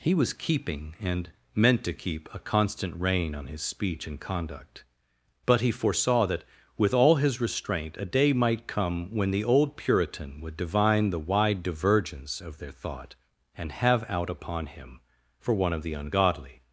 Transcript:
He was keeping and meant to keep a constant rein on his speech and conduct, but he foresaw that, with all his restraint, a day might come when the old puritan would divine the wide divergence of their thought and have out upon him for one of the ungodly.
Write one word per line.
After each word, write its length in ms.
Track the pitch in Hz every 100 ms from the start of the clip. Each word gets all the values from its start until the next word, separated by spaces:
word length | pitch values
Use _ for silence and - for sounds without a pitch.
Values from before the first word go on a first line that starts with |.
He 140 | 156
was 180 | 185 127
keeping 600 | - - 156 - 73 76 -
and 300 | 95 90 82 _ _
meant 300 | - 117 123
to 100 | -
keep 340 | - 92 80 -
a 60 | -
constant 600 | - 107 101 - 92 85
rein 360 | 92 92 82
on 100 | 73
his 160 | 71 78
speech 460 | - - 101 78 -
and 120 | 71
conduct, 640 | - 92 80 71 - - _ _ _ _ _ _
but 160 | - 123
he 80 | 127
foresaw 560 | - 110 92 - 120
that, 180 | 95 85 - _ _
with 160 | - 101
all 260 | 127 139 156
his 220 | 143 120
restraint, 580 | 120 - - 87 80 -
a 80 |
day 280 | 98 131 143
might 320 | 127 120 113
come 480 | - - 90 87 87
when 160 | 110 98
the 140 | 98
old 340 | 113 131 147 -
puritan 640 | - 104 85 - 71 71
would 160 | 80 80
divine 540 | 87 101 107 107 104
the 80 | 85
wide 420 | 78 98 107 98
divergence 800 | 87 76 92 107 87 69 69 -
of 200 | 87 73
their 120 | 71
thought 440 | - - 67 - - _ _ _
and 280 | - 80 -
have 260 | 123 123 -
out 200 | 92 87
upon 380 | - - 85 78
him 340 | - 67 64 _ _ _ _
for 160 | -
one 200 | 104 90
of 100 | 82
the 120 | 82
ungodly. 680 | 76 73 95 92 76 69 - _